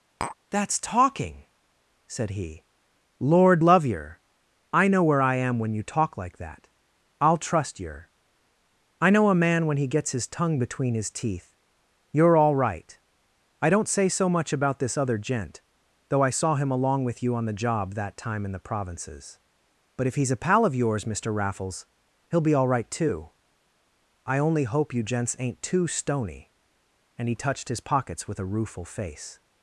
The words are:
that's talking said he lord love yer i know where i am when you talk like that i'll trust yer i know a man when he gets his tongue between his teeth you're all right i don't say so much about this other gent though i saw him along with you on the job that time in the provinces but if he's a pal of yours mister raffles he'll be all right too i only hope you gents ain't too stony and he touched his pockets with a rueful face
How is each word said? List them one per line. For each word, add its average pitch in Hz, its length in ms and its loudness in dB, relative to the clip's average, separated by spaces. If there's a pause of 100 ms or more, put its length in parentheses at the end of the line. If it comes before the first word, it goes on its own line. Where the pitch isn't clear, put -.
(500)
that's 196 280 -2
talking 156 640 0 (600)
said 107 240 -4
he 85 340 -8 (540)
lord 170 460 6
love 170 240 6
yer 80 340 -6 (540)
i 185 140 4
know 190 160 4
where 143 180 4
i 131 140 2
am 127 220 0
when 110 140 -2
you 107 100 -2
talk - 360 -2
like 90 200 -10
that 80 300 -14 (540)
i'll 160 160 4
trust - 420 -2
yer 78 300 -12 (880)
i 175 100 4
know 208 200 6
a 190 60 4
man 170 300 2
when 147 120 0
he 143 100 0
gets 147 240 -2
his 120 160 -4
tongue 165 300 0
between 123 380 -2
his 107 140 -4
teeth - 460 -8 (560)
you're 165 240 6
all 151 200 4
right 117 440 -2 (640)
i 151 80 2
don't 202 180 2
say 190 220 2
so 190 180 0
much 170 240 0
about 139 280 0
this 123 180 -2
other 127 200 0
gent 104 440 -6 (480)
though 139 120 2
i 131 80 4
saw 156 260 0
him 139 140 -2
along 131 360 0
with 120 160 -6
you 123 120 -2
on 117 120 -2
the 104 140 -6
job 107 340 -2
that 101 240 -8
time 107 260 -6
in 98 80 -6
the 92 80 -8
provinces 85 800 -10 (560)
but 131 100 -2
if 123 100 -2
he's 135 160 0
a 127 40 2
pal 214 300 2
of 139 100 0
yours 110 300 0
mister 110 260 -6
raffles 98 540 -6 (440)
he'll 170 120 2
be 151 120 2
all 131 140 4
right 123 220 0
too 82 400 -4 (960)
i 131 140 0
only 151 240 2
hope 143 280 -2
you 120 120 -2
gents 120 360 -4
ain't 127 220 -6
too 180 260 0
stony 104 640 -6 (680)
and 120 120 -4
he 117 60 -2
touched - 340 -6
his 120 100 -4
pockets - 480 -4
with 104 120 -8
a 98 60 -4
rueful 101 380 -6
face - 560 -12 (220)